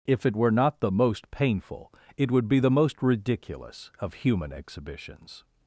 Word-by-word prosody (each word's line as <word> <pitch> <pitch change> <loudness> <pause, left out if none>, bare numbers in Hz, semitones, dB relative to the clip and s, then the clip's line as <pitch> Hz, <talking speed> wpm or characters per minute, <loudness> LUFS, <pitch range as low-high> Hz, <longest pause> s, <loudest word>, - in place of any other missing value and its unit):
If 135 -2 0
it - - +1
were 115 +1 +2
not 145 +6 +2
the - - -1
most 110 +1 0
painful 120 -10 -4 0.2
it 140 -3 0
would 125 -3 +2
be 135 +4 +4
the 130 0 +4
most 145 +1 +2
ridiculous 120 -3 -3
of - - -8
human 90 - -2
exhibitions. - - -15
125 Hz, 170 wpm, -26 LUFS, 110-135 Hz, 0.2 s, be